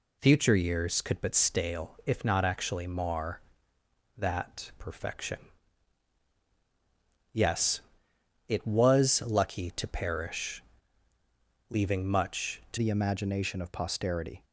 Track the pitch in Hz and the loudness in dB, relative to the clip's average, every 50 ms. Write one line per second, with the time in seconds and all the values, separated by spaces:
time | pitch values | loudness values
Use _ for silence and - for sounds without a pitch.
0 | _ _ _ _ - 135 147 147 - 135 110 95 85 85 85 82 85 87 - - | _ _ _ _ 6 6 6 8 6 4 4 4 4 2 0 0 0 0 -2 -4
1 | - - - - - 92 - - - - - 95 85 85 87 82 80 - - - | -2 -2 -2 -2 -2 -2 2 2 2 2 0 0 -2 -2 -4 -6 -8 -8 -12 -8
2 | - - 127 - - 113 98 95 95 92 92 - - - - 87 87 90 90 90 | -4 -4 -4 -2 0 2 2 2 2 2 0 -2 -4 -6 -4 -4 -4 -4 -4 -4
3 | 90 85 82 80 80 85 90 - - - _ _ _ _ _ _ _ _ _ _ | -2 -2 -2 -2 -4 -6 -8 -10 -14 -20 _ _ _ _ _ _ _ _ _ _
4 | _ _ _ - 101 92 87 90 - - - - - - - - - - - - | _ _ _ -4 -2 -2 0 -2 -4 -6 -10 -16 -16 -16 -16 -12 -12 -12 -10 -8
5 | - - - - - - - - - - - _ _ _ _ _ _ _ _ _ | -8 -8 -8 -8 -8 -8 -8 -8 -10 -20 -20 _ _ _ _ _ _ _ _ _
6 | _ _ _ _ _ _ _ _ _ _ _ _ _ _ _ _ _ _ _ _ | _ _ _ _ _ _ _ _ _ _ _ _ _ _ _ _ _ _ _ _
7 | _ _ _ _ _ _ _ 113 104 85 85 - - - - - - _ _ _ | _ _ _ _ _ _ _ 2 2 2 2 0 0 -2 -2 -4 -8 _ _ _
8 | _ _ _ _ _ _ _ _ _ - 117 101 - 113 104 110 120 127 131 135 | _ _ _ _ _ _ _ _ _ -4 -4 -2 0 0 4 6 6 6 6 6
9 | 135 131 - - 117 120 107 101 95 - - - 90 85 - - - - - - | 6 4 2 0 0 2 2 2 2 2 -2 -8 -8 -6 -6 -6 -6 -4 -4 -4
10 | 98 87 82 78 82 85 - - - - - - - - _ _ _ _ _ _ | -4 -2 -4 -4 -6 -6 -6 -8 -8 -8 -10 -14 -18 -20 _ _ _ _ _ _
11 | _ _ _ _ _ _ _ _ _ _ _ _ _ _ - 110 101 90 98 92 | _ _ _ _ _ _ _ _ _ _ _ _ _ _ 0 0 2 2 0 0
12 | 95 98 98 95 90 - - - - - - - - - - 120 117 110 104 101 | 0 2 2 2 0 0 -4 -8 -6 -6 -8 -12 -14 -10 -4 -2 0 2 2 2
13 | 104 101 101 - 101 98 98 98 95 - - 95 87 87 - - 87 87 - - | 2 2 0 0 -2 -2 -2 -2 -2 -4 -4 -6 -8 -6 -4 -6 -4 -4 -4 -4
14 | - 92 87 85 80 - 60 - _ _ | -2 -2 -2 -2 -4 -6 -10 -14 _ _